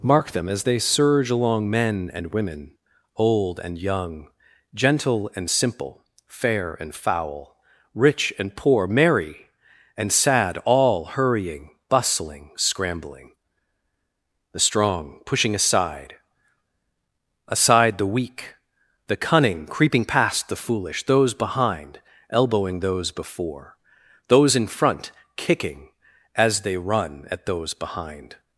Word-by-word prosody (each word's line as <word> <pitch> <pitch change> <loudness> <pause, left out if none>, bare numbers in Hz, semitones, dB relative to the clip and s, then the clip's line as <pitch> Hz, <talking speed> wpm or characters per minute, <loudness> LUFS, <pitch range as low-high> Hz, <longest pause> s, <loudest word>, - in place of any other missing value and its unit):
Mark 140 +5 +3
them 90 +1 -5
as 100 0 -3
they 120 +1 +1
surge 145 +2 +3
along 115 -3 0
men 105 -5 -1
and 85 +1 -10
women, 85 -10 -6 0.4
old 110 -5 0
and 85 -1 -9
young, 90 -5 -6 0.4
gentle 130 -6 +1
and 90 -4 -4
simple, - - -1 0.2
fair 100 -10 -3
and 75 -1 -12
foul, 75 -1 -5 0.4
rich 145 +6 +2
and 100 0 -6
poor, 135 -10 +2
merry 125 - +2 0.5
and - - -2
sad - - +4
all 130 +1 +3
hurrying, 100 - -3 0.2
bustling, 75 -1 0
scrambling. 85 -6 -3 1.2
The - - -5
strong 90 -9 +1
pushing 120 -5 +1
aside 100 - +1 1.4
aside 115 -1 +6
the 100 - -1
weak, 125 +5 -5 0.5
the - - -2
cunning 115 - +2
creeping 130 - +2
past - - +1
the - - -6
foolish; 110 -6 -5
those 135 -3 +4
behind 100 - -3 0.3
elbowing 110 -6 0
those 95 -2 -3
before; - - -10 0.5
those 135 +2 +7
in 115 -4 +1
front - - -1 0.2
kicking, - - -3 0.5
as 110 -3 +3
they 95 - -4
run, 90 -7 -4
at - - -9
those 80 -3 -4
behind. 75 -5 -11
105 Hz, 120 wpm, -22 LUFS, 85-125 Hz, 1.4 s, those